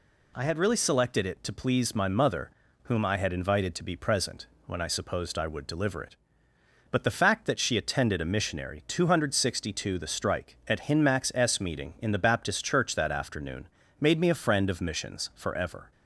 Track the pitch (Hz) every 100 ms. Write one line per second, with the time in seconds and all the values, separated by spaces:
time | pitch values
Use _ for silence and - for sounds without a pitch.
0 | _ _ _ - 135 160 196 240 - 135
1 | 123 - 92 - - 101 131 127 117 107
2 | 95 101 143 - - _ _ _ - 117
3 | 101 98 95 90 92 104 92 - 85 87
4 | - 101 - - - _ - 90 82 -
5 | - 90 85 - 80 78 69 85 101 80
6 | - - _ _ _ _ _ _ _ -
7 | 120 - 185 214 - 127 - 110 - -
8 | 120 90 82 104 - 80 67 76 - -
9 | 175 175 147 - 127 - 110 98 104 92
10 | 78 - 104 80 - - - 110 - 151
11 | 147 131 - 127 120 - 92 73 71 -
12 | 113 101 117 117 - - - 143 - -
13 | 76 71 71 80 69 64 - _ _ _
14 | 147 165 175 165 - 101 98 87 87 78
15 | - - - - - - 90 - - _